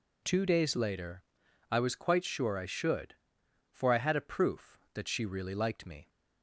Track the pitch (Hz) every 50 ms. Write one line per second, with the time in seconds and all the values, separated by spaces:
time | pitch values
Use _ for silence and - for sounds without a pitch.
0 | _ _ _ _ _ - 180 185 196 180 175 170 160 143 - 127 113 104 98 90
1 | 87 87 87 98 _ _ _ _ _ _ _ _ _ _ 113 120 123 127 - -
2 | - - 175 180 175 - - - 131 110 101 95 92 92 - - - 165 139 80
3 | 71 - - _ _ _ _ _ _ _ _ _ _ _ _ - - 127 120 117
4 | 120 151 156 147 - - - - 185 127 80 - - - - _ _ _ _ 110
5 | 107 - - - 117 98 92 95 92 92 98 101 110 113 113 - - 90 76 71
6 | - _ _ _ _ _ _ _